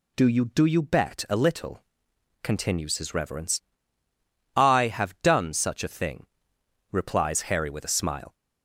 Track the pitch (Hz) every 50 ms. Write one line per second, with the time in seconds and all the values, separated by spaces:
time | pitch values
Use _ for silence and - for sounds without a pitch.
0 | _ _ _ - 131 123 117 123 123 117 _ 156 156 160 156 170 156 - - 156
1 | 92 - - - - - 104 107 135 165 160 - - 67 - - _ _ _ _
2 | _ _ _ _ _ _ _ _ - - 110 92 - 110 92 85 78 76 - -
3 | 78 - - 85 76 - 67 76 85 87 - - _ _ _ _ _ _ _ _
4 | _ _ _ _ _ _ _ _ _ _ _ 127 135 139 131 127 123 117 - -
5 | 104 92 - _ - 170 165 127 87 80 73 - - 92 - - - - - -
6 | - 78 64 - - _ _ _ _ _ _ _ _ _ _ _ _ _ - 95
7 | - - - 98 80 78 80 - - - 95 82 78 73 71 73 - - - -
8 | - 80 71 69 - - _ _ _ _ _ _